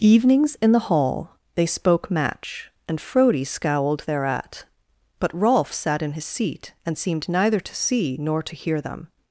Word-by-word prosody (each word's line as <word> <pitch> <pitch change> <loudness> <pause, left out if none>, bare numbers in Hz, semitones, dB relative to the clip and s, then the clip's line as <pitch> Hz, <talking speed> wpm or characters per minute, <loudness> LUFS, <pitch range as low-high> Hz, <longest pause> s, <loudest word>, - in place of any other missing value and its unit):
Evenings 255 +7 +6
in 220 - +7
the 235 -1 +4
hall 155 0 0 0.2
they 170 -1 +1
spoke 170 +2 +1
match, 150 - -4 0.2
and 160 -1 -3
Frodi 250 - +3
scowled 145 +1 -1
thereat; 140 -3 -3 0.5
but - - -2
Rolf 225 +8 +3
sat 150 -1 -2
in 150 -2 -3
his 155 +1 -7
seat 210 - -5
and 165 -2 -4
seemed 165 -2 -3
neither 200 +4 +2
to - - -13
see 175 - 0
nor 155 +1 -1
to 165 - -9
hear 160 -2 -3
them. 165 - -10
165 Hz, 170 wpm, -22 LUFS, 150-215 Hz, 0.5 s, in